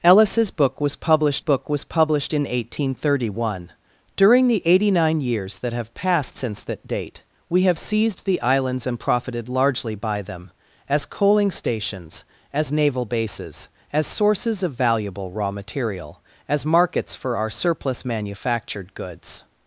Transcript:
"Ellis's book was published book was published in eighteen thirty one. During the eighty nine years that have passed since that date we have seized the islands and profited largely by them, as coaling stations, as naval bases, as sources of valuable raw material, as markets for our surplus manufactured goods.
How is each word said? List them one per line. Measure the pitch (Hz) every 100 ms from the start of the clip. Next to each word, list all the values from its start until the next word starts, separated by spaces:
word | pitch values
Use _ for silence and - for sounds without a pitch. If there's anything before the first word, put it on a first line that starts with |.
"Ellis's | 175 190 214 - 214
book | - 139 -
was | 147
published | - - 156 151 139
book | - 135 -
was | 147
published | - 170 156 151 -
in | 151 117
eighteen | 123 113 - 139
thirty | 131 147 139 113
one. | 101 113 95 87 _ _ _ _ -
During | 196 254 254
the | 226 165
eighty | 185 208
nine | 185 160 160
years | 127 113 98 -
that | 123
have | 120 110
passed | - 185 170 131 -
since | 120 101
that | - 110 -
date | 110 87 - _ _ _
we | 180
have | 185 170
seized | - 214 220 190
the | - 185
islands | 120 135 131 127 131
and | 120
profited | - 123 - 120 117
largely | 127 135 131 117 107
by | 110 104
them, | 98 90 90 _ _ _ -
as | 143
coaling | - - 202 208 202
stations, | - 131 110 - 95 80 - - _ _
as | 147 143
naval | 151 147 127
bases, | 110 117 113 - 85 - - _ _
as | 151 156
sources | - 208 208 233 202
of | 180 123
valuable | 123 113 104 95 92
raw | 98 98
material, | 101 - 143 117 92 76 - _ _ -
as | 143
markets | 139 165 175 127 -
for | - 131 107
our | 110
surplus | - 175 165 139 123 127
manufactured | 110 104 101 127 117 - 104 95
goods. | - 92 82 - - _ _